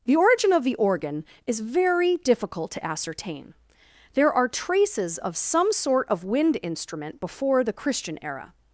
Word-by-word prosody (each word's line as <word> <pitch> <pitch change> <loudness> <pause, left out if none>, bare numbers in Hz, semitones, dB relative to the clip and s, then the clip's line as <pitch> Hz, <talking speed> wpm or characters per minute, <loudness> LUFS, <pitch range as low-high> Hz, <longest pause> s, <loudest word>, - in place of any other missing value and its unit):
The 260 - +4
origin 425 +4 +6
of 340 -6 +4
the 260 -2 0
organ 165 -8 -1 0.2
is 240 -3 -2
very 355 +9 +2
difficult 225 - -1
to - - -8
ascertain. 160 0 -7 0.6
There 290 +2 +4
are 250 0 +3
traces 360 - 0
of 175 -3 -6
some 345 +6 +2
sort 265 -10 +1
of 190 -4 -1
wind 295 +10 +2
instrument 160 -2 -8
before 260 +8 0
the 220 -3 -3
Christian 195 - -4
era. - - -10
250 Hz, 160 wpm, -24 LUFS, -, 0.6 s, origin